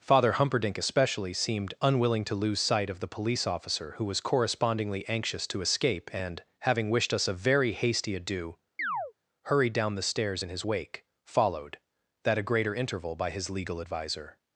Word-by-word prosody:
Father 135 -3 +6
Humperdinck, 125 -8 +1
especially, 110 -9 +2
seemed 100 0 -1
unwilling 120 -5 +3
to 105 - -3
lose 105 0 0
sight 100 -1 +3
of 95 -2 -7
the - - -4
police 115 +3 -1
officer - - -2
who 110 - -2
was 100 -2 0
correspondingly 110 -4 0
anxious 115 0 -1
to - - -4
escape - - +2
and, 90 -3 -6 0.2
having 115 -4 +2
wished 120 +1 +2
us - - +3
a - - 0
very 125 +6 +3
hasty 115 -1 0
adieu, 90 -2 -5 0.9
hurried 135 -5 +3
down 110 -3 0
the 95 - -5
stairs 95 -1 0
in 95 - -7
his 90 0 -6
wake, - - -4 0.2
followed, 75 0 0 0.4
that 110 -1 +2
a 105 - 0
greater 110 -1 +1
interval, 95 -10 -4
by - - -2
his 95 -2 -4
legal 90 -3 -5
adviser. 80 -2 -6
105 Hz, 175 wpm, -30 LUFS, 95-120 Hz, 0.9 s, Father